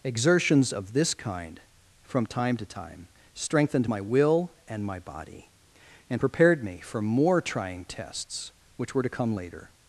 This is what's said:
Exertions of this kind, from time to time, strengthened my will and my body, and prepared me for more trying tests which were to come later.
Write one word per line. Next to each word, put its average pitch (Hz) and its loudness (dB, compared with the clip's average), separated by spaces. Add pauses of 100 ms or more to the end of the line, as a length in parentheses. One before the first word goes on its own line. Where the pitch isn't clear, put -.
Exertions 139 4
of 101 -8
this 151 2
kind, 85 -8 (400)
from 120 0
time 123 -2
to 110 -8
time, 85 -14 (280)
strengthened 147 2
my 113 -2
will 147 2 (160)
and 107 -6
my 95 -6
body, - -16 (580)
and 120 -2
prepared 165 4
me 92 -8
for - -6
more 143 4
trying 92 -6
tests - -12 (240)
which - -8
were 135 2
to 123 -2
come 117 -2
later. 87 -10 (180)